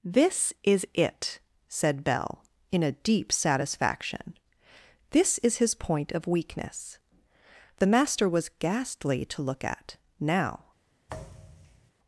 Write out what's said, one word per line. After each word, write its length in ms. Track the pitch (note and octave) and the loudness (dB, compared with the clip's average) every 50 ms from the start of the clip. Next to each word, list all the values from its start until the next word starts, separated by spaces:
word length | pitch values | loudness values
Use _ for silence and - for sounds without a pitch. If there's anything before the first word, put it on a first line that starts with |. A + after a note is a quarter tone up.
| - | -10
"This 480 | F3+ F3+ B3 D#4 F#4 - - - - - _ - | 4 4 6 6 6 4 0 -2 -2 -4 _ 2
is 240 | G3+ G3+ F#3+ - _ _ | 2 2 2 0 _ _
it," 440 | - D#3+ - - _ - - - - _ _ _ _ _ | 0 0 0 0 _ -8 -8 -8 -10 _ _ _ _ _
said 360 | _ - - - D3+ C#3+ C#3 D3+ | _ -6 0 0 0 0 0 0
Bell 400 | C#3+ B2 - - - - - _ _ _ _ _ _ | 0 0 0 -2 -6 -8 -12 _ _ _ _ _ _
in 100 | - F3+ | 0 0
a 120 | D#3+ C#3+ C3+ | 0 0 -2
deep 380 | _ _ A3 A3 F3+ - - | _ _ 2 2 2 2 -2
satisfaction. 1040 | - - - E3 C#3 C3+ C#3+ - - - C3+ - - - - - - - - - - _ _ _ _ _ _ _ - - - - _ _ _ _ | -4 -2 0 0 2 0 0 -4 -4 -2 -2 -2 -2 -4 -8 -10 -10 -10 -12 -16 -18 _ _ _ _ _ _ _ -20 -20 -20 -20 _ _ _ _
"This 260 | - D4 F#4+ - - - | 2 2 2 4 0 2
is 180 | - A#3+ - | 2 0 2
his 180 | - A#3 A3+ - | 2 0 0 0
point 360 | _ - - D#3+ D3 D3+ - | _ -2 -2 -2 -2 -2 -4
of 140 | - E3 - | -6 -6 -2
weakness." 720 | F3 F3 E3+ D#3 - - - - - - - - - - _ _ _ _ _ _ _ _ _ _ - - - - _ _ | 0 0 0 -2 -4 -8 -10 -10 -8 -10 -14 -14 -16 -18 _ _ _ _ _ _ _ _ _ _ -20 -20 -20 -20 _ _
The 100 | _ G3+ | _ 4
Master 400 | F#3+ G#3+ B3 D4 C#4 - - A3 | 4 6 4 4 2 2 0 0
was 220 | F#3 E3+ E3+ D#3+ - | 2 2 0 -2 -2
ghastly 760 | _ _ - D#3+ G3 B3 C4 - - _ - C#3+ C3+ - - | _ _ -2 -2 -2 -2 -4 -6 -10 _ -2 -2 0 -2 -2
to 180 | _ - - C#3+ | _ -6 -6 -4
look 200 | C3 C3 _ - | -4 -4 _ -6
at, 340 | - - - _ - - _ _ _ _ _ | -8 -8 -8 _ -20 -20 _ _ _ _ _
now. 460 | D3 D3+ E3+ F#3+ D#3 G#2 - - - _ _ _ _ _ _ _ _ _ - - - - - - - - - - - - _ _ _ _ _ _ _ | -2 0 0 0 0 -2 -6 -10 -18 _ _ _ _ _ _ _ _ _ -14 -14 -14 -16 -20 -20 -20 -20 -20 -20 -20 -20 _ _ _ _ _ _ _